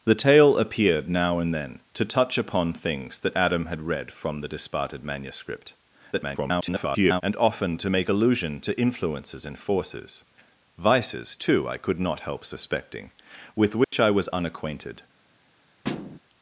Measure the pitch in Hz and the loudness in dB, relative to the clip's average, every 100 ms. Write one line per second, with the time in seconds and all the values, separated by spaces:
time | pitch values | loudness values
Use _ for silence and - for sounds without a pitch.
0 | - 110 139 147 147 110 110 - 101 80 | 4 4 8 8 8 6 0 4 4 4
1 | 73 87 87 87 85 80 69 62 _ - | 0 0 2 0 0 -2 -6 -14 _ -4
2 | - 127 127 - 110 98 85 80 85 71 | 0 2 0 0 0 0 0 -2 -4 -4
3 | 64 - 92 92 87 87 80 82 78 76 | -8 -6 -2 2 2 0 -2 -6 -4 -4
4 | 64 - 82 76 71 73 - 78 69 69 | -6 -6 -6 -6 -8 -8 -4 -4 -4 -8
5 | 71 69 67 - - 62 - _ _ _ | -8 -8 -8 -12 -10 -12 -12 _ _ _
6 | - 95 71 69 71 90 90 90 76 69 | -6 -4 -4 -4 0 0 -2 -4 -2 2
7 | 92 92 95 - 113 - 95 82 101 95 | 4 4 0 2 2 2 -4 -2 0 0
8 | 90 101 120 120 82 71 - 110 123 120 | 2 2 2 2 -2 -4 -4 0 0 0
9 | 87 71 - 67 73 71 - 98 - 57 | -4 -4 -8 -10 -10 -10 -2 -2 -2 -10
10 | - - - _ _ _ _ - 95 127 | -12 -16 -18 _ _ _ _ -2 2 4
11 | - 62 57 - - 117 64 64 - 85 | 2 -4 -8 -4 2 2 2 -4 -2 0
12 | 90 71 - 67 - - - 71 - 55 | -2 -2 -6 -6 -8 -8 -4 -4 -6 -14
13 | 50 _ - - - - 104 110 131 - | -14 _ -20 -20 -10 2 2 4 2 4
14 | 110 101 90 92 85 - 78 73 - 57 | 4 4 0 -2 -4 -4 -8 -8 -12 -14
15 | _ _ _ _ _ _ _ _ - - | _ _ _ _ _ _ _ _ -8 -8
16 | - - _ _ | -10 -18 _ _